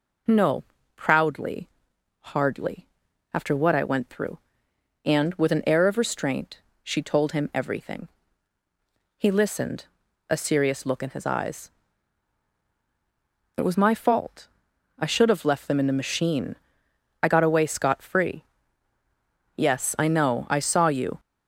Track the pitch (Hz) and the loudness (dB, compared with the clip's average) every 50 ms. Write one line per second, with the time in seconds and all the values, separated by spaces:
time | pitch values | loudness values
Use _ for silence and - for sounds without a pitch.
0 | _ _ _ _ _ - 226 214 190 151 127 127 - _ _ _ _ _ _ - | _ _ _ _ _ 2 4 4 4 2 0 -2 -6 _ _ _ _ _ _ -4
1 | - - 156 156 160 156 143 - - - - - - _ _ _ _ _ _ _ | 2 4 4 4 4 0 -2 -6 -8 -8 -8 -10 -12 _ _ _ _ _ _ _
2 | _ _ _ _ _ - - 147 143 139 - - - - - - _ _ _ _ | _ _ _ _ _ -6 -2 0 0 0 -2 -2 -6 -8 -8 -8 _ _ _ _
3 | _ _ _ _ _ _ - 165 - - 151 139 151 170 160 143 - - 135 135 | _ _ _ _ _ _ -6 -6 -2 -2 -2 2 2 2 2 2 0 0 -2 -4
4 | 123 _ - - - - - - _ _ _ _ _ _ _ _ _ _ _ _ | -4 _ -10 -10 -10 -10 -10 -14 _ _ _ _ _ _ _ _ _ _ _ _
5 | _ - 151 147 147 165 180 - 160 160 170 156 - - 156 165 180 202 196 226 | _ 0 2 2 2 0 0 0 0 2 2 0 2 2 2 4 2 2 2 0
6 | 233 - - - - 139 131 135 180 _ - _ _ _ _ _ _ - - 151 | -4 -4 -4 -4 -4 -4 -4 -4 -6 _ -16 _ _ _ _ _ _ -6 -6 -6
7 | 147 - - 147 151 147 - 151 143 - - 131 127 - 104 101 _ - - - | -4 0 0 0 0 0 -2 -4 -4 -2 -4 -6 -4 -4 -8 -8 _ -10 -12 -12
8 | - - _ _ _ _ _ _ _ _ _ _ _ _ _ _ _ _ _ _ | -12 -16 _ _ _ _ _ _ _ _ _ _ _ _ _ _ _ _ _ _
9 | _ _ _ _ - 208 190 202 208 202 - - 127 - - - - _ _ _ | _ _ _ _ 0 0 2 2 0 0 -2 -6 -6 -6 -6 -10 -12 _ _ _
10 | _ _ _ _ _ - 156 151 - - 156 147 143 139 135 - - 135 131 - | _ _ _ _ _ -4 -4 -4 0 0 2 2 2 2 -2 -2 -4 -6 -4 -4
11 | - 131 - - - 139 131 120 - - - - - - _ _ _ _ _ _ | -6 -10 -10 -8 -6 -4 -4 -4 -4 -6 -10 -12 -18 -20 _ _ _ _ _ _
12 | _ _ _ _ _ _ _ _ _ _ _ _ _ _ _ _ _ _ _ _ | _ _ _ _ _ _ _ _ _ _ _ _ _ _ _ _ _ _ _ _
13 | _ _ _ _ _ _ _ _ _ _ _ - - 185 175 202 196 214 226 - | _ _ _ _ _ _ _ _ _ _ _ -2 -2 0 2 4 4 4 2 2
14 | - 240 233 226 - - _ - - _ _ _ _ _ _ _ _ _ _ - | 2 2 2 2 -2 -8 _ -20 -20 _ _ _ _ _ _ _ _ _ _ -6
15 | 156 156 - - 233 226 208 - - 151 143 - - - 143 143 139 135 135 135 | -4 -4 4 4 4 4 4 2 2 0 0 0 -2 -2 0 0 0 0 0 -2
16 | 135 - - - 170 170 160 131 95 - - _ _ _ _ _ _ _ _ _ | -4 -4 -4 -2 -2 0 0 -2 -4 -6 -10 _ _ _ _ _ _ _ _ _
17 | _ _ _ _ - 165 165 160 165 160 160 160 156 147 - - - 135 - _ | _ _ _ _ 0 4 4 4 4 4 4 2 2 0 -2 -2 0 0 0 _
18 | - - - 185 175 - - 156 _ _ _ _ _ _ _ _ _ _ _ _ | -6 -4 -2 -2 -2 -2 -6 -10 _ _ _ _ _ _ _ _ _ _ _ _
19 | _ _ _ _ _ _ _ _ _ _ _ - 151 147 127 127 - - - - | _ _ _ _ _ _ _ _ _ _ _ -2 0 0 0 0 -2 -6 -2 0
20 | 151 156 160 160 151 131 120 123 143 - 143 147 - - - 180 170 160 143 127 | 0 2 2 4 2 2 0 -2 -2 -2 -4 -2 -2 0 2 4 4 4 2 0
21 | 123 - - - _ _ _ _ _ | -4 -4 -6 -8 _ _ _ _ _